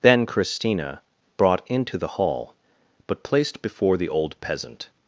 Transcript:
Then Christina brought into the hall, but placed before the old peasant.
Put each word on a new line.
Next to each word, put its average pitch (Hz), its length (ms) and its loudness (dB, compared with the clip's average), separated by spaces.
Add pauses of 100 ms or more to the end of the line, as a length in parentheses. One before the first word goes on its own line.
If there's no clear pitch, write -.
Then 123 240 6
Christina 92 760 -4 (360)
brought 92 300 4
into 123 300 -2
the 85 100 -4
hall, 69 500 -4 (520)
but - 160 -6
placed - 380 -2
before 95 360 0
the 87 120 -4
old 78 320 -2
peasant. - 480 -10 (200)